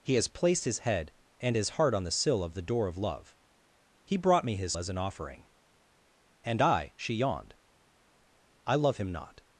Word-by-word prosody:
"He 135 Hz, -, +1 dB
has 110 Hz, -6 st, +4 dB
placed 175 Hz, 0 st, +2 dB
his 120 Hz, -5 st, -1 dB
head 100 Hz, -10 st, -1 dB, 0.3 s
and 125 Hz, -1 st, 0 dB
his 100 Hz, -4 st, +2 dB
heart 150 Hz, -, +3 dB
on 100 Hz, -2 st, 0 dB
the 85 Hz, -, -6 dB
sill 90 Hz, +3 st, +3 dB
of 85 Hz, -1 st, -6 dB
the 95 Hz, -, -7 dB
door 115 Hz, +4 st, 0 dB
of 90 Hz, -, -8 dB
love. 105 Hz, +1 st, -5 dB, 0.7 s
He 195 Hz, -, -1 dB
brought 180 Hz, -2 st, +5 dB
me 115 Hz, -4 st, -2 dB
his 90 Hz, -3 st, -3 dB
as 85 Hz, +2 st, -5 dB
an 95 Hz, -, -5 dB
offering. 95 Hz, +1 st, -7 dB, 1.0 s
And -, -, -1 dB
I" -, -, +4 dB
she 115 Hz, -, -3 dB
yawned 135 Hz, +4 st, -2 dB, 1.1 s
"I -, -, +3 dB
love 140 Hz, -3 st, +3 dB
him 95 Hz, -3 st, -4 dB
not." 75 Hz, -6 st, -11 dB
110 Hz, 195 wpm, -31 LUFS, 90-135 Hz, 1.1 s, brought